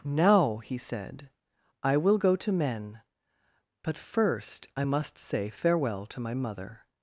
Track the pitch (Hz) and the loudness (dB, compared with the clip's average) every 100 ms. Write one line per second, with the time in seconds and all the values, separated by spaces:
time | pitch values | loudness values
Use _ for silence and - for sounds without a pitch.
0 | 143 143 180 208 135 110 - 123 - 113 | -2 2 6 6 4 0 -6 -8 -6 -8
1 | 98 135 139 _ _ _ _ _ 139 143 | -8 -12 -18 _ _ _ _ _ 0 2
2 | 175 214 190 185 - 185 143 110 104 113 | 4 4 4 2 0 0 0 -2 -8 -14
3 | _ _ _ _ _ _ _ _ - 151 | _ _ _ _ _ _ _ _ -8 -8
4 | - - 208 110 - - - - 139 143 | -4 0 2 0 -6 -16 -12 -4 0 0
5 | 147 - - 120 101 - 170 170 131 98 | -2 -10 -4 -2 -2 0 0 2 0 -4
6 | 104 - 117 127 123 101 95 113 _ _ | -8 -8 -6 -4 -4 -6 -10 -14 _ _